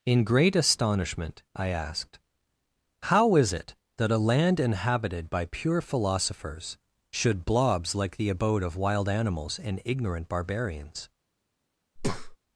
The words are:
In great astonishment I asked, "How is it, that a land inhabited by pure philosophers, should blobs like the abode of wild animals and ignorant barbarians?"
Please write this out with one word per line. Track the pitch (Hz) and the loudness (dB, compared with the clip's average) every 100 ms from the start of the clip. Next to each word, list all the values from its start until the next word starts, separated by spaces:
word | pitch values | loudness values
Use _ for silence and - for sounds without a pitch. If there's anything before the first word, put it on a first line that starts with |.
In | - 123 | 4 2
great | 107 123 180 | 4 4 4
astonishment | 190 - - 113 101 87 - 80 - _ | 4 2 2 2 0 -2 -4 -8 -10 _
I | - 95 | -6 -2
asked, | 85 78 80 - - _ _ _ _ _ _ _ _ | -2 -4 -8 -12 -20 _ _ _ _ _ _ _ _
"How | - 190 233 | 2 4 6
is | 170 110 | 6 4
it, | 85 - - _ - | 0 -8 -20 _ -2
that | 110 | 2
a | 113 | 4
land | 107 127 175 180 | 4 4 4 2
inhabited | 123 98 107 123 107 87 82 | 2 0 0 0 -2 -6 -4
by | 92 | -4
pure | 85 - 160 170 | -4 -4 -2 -2
philosophers, | - 131 101 95 - - 78 78 - - _ _ _ | -2 0 2 0 -2 -6 -10 -10 -14 -16 _ _ _
should | - 120 95 | -2 0 0
blobs | 85 113 131 92 82 | 0 2 2 0 -2
like | 101 98 - | -2 -4 -2
the | 104 | -2
abode | 90 110 107 | 0 0 0
of | 90 | -2
wild | 87 98 104 98 | -2 0 0 0
animals | 104 113 82 76 - | 0 0 -2 -6 -8
and | 131 95 | -6 -6
ignorant | 117 131 110 85 80 | -4 -4 -2 -4 -4
barbarians?" | 87 87 101 120 78 73 - - _ _ _ _ _ _ _ _ - - - - - _ | -4 -2 -4 -4 -6 -12 -14 -16 _ _ _ _ _ _ _ _ -4 -4 -2 -8 -14 _